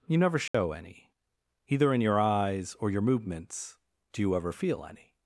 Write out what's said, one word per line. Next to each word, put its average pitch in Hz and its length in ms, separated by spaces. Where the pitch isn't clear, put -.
You 160 100
never 175 220
show 92 320
any, 85 420
either 139 260
in 123 80
your 107 180
eyes 101 600
or 107 100
your 101 140
movements; 104 760
do - 100
you 98 140
ever 87 160
feel 143 320
any?" - 300